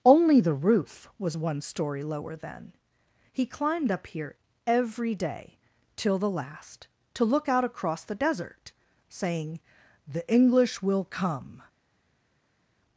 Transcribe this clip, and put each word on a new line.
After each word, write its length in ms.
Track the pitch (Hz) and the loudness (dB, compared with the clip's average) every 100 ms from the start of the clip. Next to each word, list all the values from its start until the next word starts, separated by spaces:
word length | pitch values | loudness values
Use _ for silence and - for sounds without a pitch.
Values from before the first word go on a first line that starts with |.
"Only 360 | 247 302 339 277 | 8 8 8 6
the 120 | 165 | 4
roof 540 | 139 170 226 - - - _ | 2 4 2 2 -14 -20 _
was 180 | 190 160 | -6 -4
one 240 | 160 143 | -4 -4
story 400 | - - 151 139 | -8 -6 -4 -4
lower 340 | 147 151 - 160 | -6 -8 -8 -12
then. 380 | 151 - - _ _ _ _ _ _ | -12 -14 -18 _ _ _ _ _ _
He 140 | - 247 | -4 -4
climbed 460 | - 294 339 269 | -2 -2 0 -2
up 140 | 180 - | -4 -6
here 300 | 160 147 - _ _ - | -10 -10 -14 _ _ 0
every 480 | 240 240 220 233 | 0 0 -4 -6
day, 440 | 202 160 110 - _ _ _ _ - | -4 -6 -6 -16 _ _ _ _ -6
till 220 | 208 190 | -2 0
the 120 | 202 | -2
last, 580 | 175 131 156 - - - _ _ | -4 -8 -14 -20 -20 -20 _ _
to 100 | - | -2
look 240 | 226 294 294 | 0 2 2
out 160 | 254 | 0
across 400 | 247 - 175 - | 0 -4 -4 -4
the 100 | - | -8
desert, 580 | 208 294 220 - - - _ _ _ _ | -2 -2 -2 -8 -14 -20 _ _ _ _
saying: 520 | - 185 170 156 160 _ _ _ _ - | -8 -4 -4 -6 -10 _ _ _ _ -10
'The 240 | 160 - | -10 0
English 500 | 233 254 254 240 - | 4 6 6 2 0
will 220 | 190 196 | -2 -2
come!' 580 | 180 - 185 135 127 131 - _ _ _ _ _ _ _ _ _ _ _ _ | -4 -4 -4 -4 -10 -20 -20 _ _ _ _ _ _ _ _ _ _ _ _